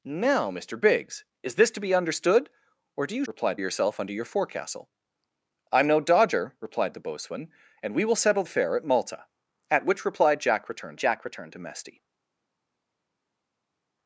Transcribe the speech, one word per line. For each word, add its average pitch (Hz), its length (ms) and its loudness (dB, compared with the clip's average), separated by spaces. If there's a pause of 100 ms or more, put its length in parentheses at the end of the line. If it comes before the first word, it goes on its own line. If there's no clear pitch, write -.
"Now, 170 460 -2
Mister 90 280 -10
Biggs, 120 480 0 (180)
is 123 120 -6
this 226 160 6
to - 80 -10
be 196 140 0
understood, 180 560 2 (460)
or 143 100 -2
do 196 100 -8
you 269 100 -4
replied 107 320 -2
yourself 98 440 -2
under 101 140 -6
your 113 140 -6
forecastle?" - 640 -6 (800)
"I'm 135 140 6
no 151 140 4
dodger," 156 600 4
replied 101 320 -2
the - 80 -16
boatswain, 85 500 -10 (300)
"and 104 140 -6
we 196 100 0
will 226 100 0
settle 202 280 2
affair 101 340 -2
at 123 80 -4
Malta." 127 440 -2 (420)
At 143 160 2
which 190 180 -2
reply 165 320 4
Jack 113 320 0
returned 78 320 -12
Jack 113 300 0
returned 82 300 -12
to 92 60 -16
Mesty. - 420 -14 (2000)